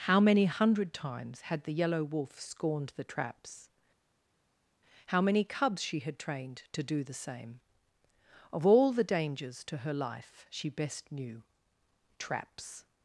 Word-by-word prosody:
How 185 Hz, +1 st, +7 dB
many 205 Hz, -1 st, +8 dB
hundred 205 Hz, +1 st, +3 dB
times 125 Hz, -4 st, -8 dB
had 160 Hz, -3 st, -5 dB
the 155 Hz, -, -4 dB
Yellow 165 Hz, -1 st, +1 dB
Wolf 150 Hz, -2 st, -5 dB
scorned 150 Hz, -5 st, -4 dB
the -, -, -7 dB
traps; -, -, -8 dB, 1.4 s
how 180 Hz, -, +3 dB
many 200 Hz, +2 st, +4 dB
Cubs 200 Hz, -4 st, 0 dB
she 160 Hz, -3 st, -2 dB
had 150 Hz, -3 st, -8 dB
trained 130 Hz, -4 st, -8 dB
to 155 Hz, -, -3 dB
do 145 Hz, 0 st, -2 dB
the 135 Hz, -, -12 dB
same! 125 Hz, -2 st, -10 dB, 0.9 s
Of 165 Hz, +2 st, 0 dB
all 255 Hz, +6 st, +10 dB
the 235 Hz, -2 st, +2 dB
dangers 145 Hz, -, -2 dB
to 160 Hz, -, -7 dB
her 150 Hz, -, -2 dB
life 135 Hz, -5 st, -7 dB
she 155 Hz, -, -5 dB
best 150 Hz, -1 st, -6 dB
knew 120 Hz, -6 st, -10 dB, 0.7 s
traps. -, -, -7 dB
155 Hz, 145 wpm, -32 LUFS, 135-185 Hz, 1.4 s, all